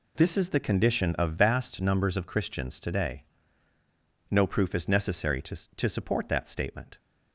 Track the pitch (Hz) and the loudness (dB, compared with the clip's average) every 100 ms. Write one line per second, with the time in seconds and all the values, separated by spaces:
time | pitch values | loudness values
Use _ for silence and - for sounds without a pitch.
0 | _ - 165 202 180 143 - 95 113 - | _ 2 2 4 0 0 2 4 4 4
1 | 90 85 85 80 104 123 - - 95 98 | 0 2 0 4 2 2 -4 -2 0 2
2 | 95 95 87 107 - - 65 - - 92 | 0 -2 -4 -4 -4 -6 -6 -6 -4 -2
3 | 78 65 _ _ _ _ _ _ _ _ | -2 -6 _ _ _ _ _ _ _ _
4 | _ _ _ 101 98 - 95 92 - 98 | _ _ _ 2 2 2 0 0 2 2
5 | - 90 78 67 - - - - 113 - | 2 -2 -2 -2 -4 -10 -10 -4 -2 -2
6 | - - - 71 - - 69 71 - - | -2 -4 0 -4 -2 -4 -6 -8 -18 -20
7 | _ _ _ | _ _ _